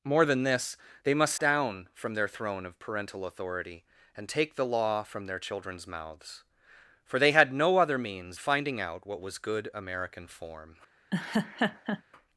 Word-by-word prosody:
More 150 +4 +6
than 135 -4 +3
this, 125 -1 +1 0.3
they 140 - +4
must 150 +1 +4
down 140 -11 +2
from 115 -2 -6
their 105 -1 +1
throne 100 -3 -6
of 90 -1 -14
parental 100 -3 -6
authority, 90 -2 -7 0.3
and 105 0 -12
take 155 +1 0
the 135 - +1
law 110 -3 +1
from 105 -1 -10
their 95 -1 -5
children's 95 -3 -8
mouths; 80 -3 -12 0.6
for 130 - -1
they 145 +2 +8
had 150 -4 +9
no 170 +7 +5
other 150 -7 +5
means 95 -7 -8
finding 145 -3 +1
out 85 -2 -6
what 100 -2 -8
was 95 0 -8
good 110 0 -4
American 90 -3 -7
form. 80 -1 -15
105 Hz, 160 wpm, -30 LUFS, 90-140 Hz, 0.6 s, had